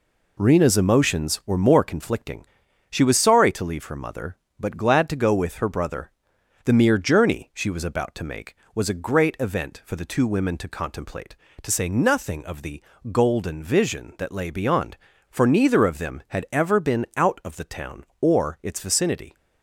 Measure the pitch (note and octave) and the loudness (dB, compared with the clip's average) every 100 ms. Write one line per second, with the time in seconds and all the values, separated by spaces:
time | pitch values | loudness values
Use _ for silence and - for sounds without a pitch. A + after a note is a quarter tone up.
0 | _ _ _ - G2+ E3 D3 G2+ F#2 B2 | _ _ _ 0 4 6 6 4 4 4
1 | C#3 E2+ D#2 - - F#2 G#2 D#3 - E2 | 4 0 -2 -6 -4 2 6 6 4 -8
2 | - A#2 - - _ _ _ _ _ - | -4 -6 -6 -14 _ _ _ _ _ 0
3 | C3 B2+ - A#3 D#3+ - F2 D#2+ - D2 | 2 4 4 4 4 0 -6 -6 -8 -12
4 | A#1+ - E2+ - _ _ G#2 - A2 C#3 | -10 -10 -12 -14 _ _ -8 -2 2 2
5 | E3 C#3+ A2+ G2+ F2 - A2 F#2 E2+ D2 | 2 0 2 2 0 -2 -4 -2 -4 -6
6 | - _ _ _ _ _ - A#2 A2+ G#2+ | -12 _ _ _ _ _ 2 6 6 4
7 | F#2 F3+ A3+ - - - G#2+ E2+ E2 D#2+ | 4 4 4 0 -8 -8 -6 -4 -6 -6
8 | C#2 - D#2 A1 - _ _ - G2+ F2 | -8 -10 -10 -10 -16 _ _ -4 -4 -4
9 | E2+ D3+ D#3+ - A2 F#2 C#2+ - - F2 | 0 2 2 -2 -4 -4 -6 -12 -12 -10
10 | E2+ - A#2+ G2+ F#2+ E2+ - - D#2 - | -6 -2 0 0 -2 -4 -10 -8 -8 -8
11 | D2 - - - _ - - - F2+ G2+ | -12 -14 -16 -20 _ -18 -6 -4 0 2
12 | A3 C#4 - D#2 E2 D2+ D2+ D2 _ _ | 2 0 -4 -10 -10 -12 -12 -14 _ _
13 | A#2 G#2+ A#2+ A#2 F2+ D#2 D#2 D#3+ F3+ C#2+ | -4 2 2 2 -4 -8 -2 0 0 -4
14 | A#1+ - F#2 G2 F2 D#2+ G#2+ D#3+ D#2+ - | -12 -10 -8 -6 -8 -4 -2 -2 -4 -14
15 | _ _ _ - B2 E3+ C4+ A3+ G2+ D2+ | _ _ _ 0 4 4 4 4 2 0
16 | D#2+ C2 - G2 - C3+ E3+ G#3 D3 A#2+ | -8 -10 -8 -8 -4 -4 0 0 0 -2
17 | A#2 - F3 - - - E2 - C2 - | -2 -2 -2 -2 -14 -12 -12 -10 -12 -14
18 | - _ D#3 D3 D2+ - - - F#2+ - | -20 _ 0 2 0 -6 -10 -8 -4 -2
19 | F3 A2+ - _ _ _ | -2 -4 -8 _ _ _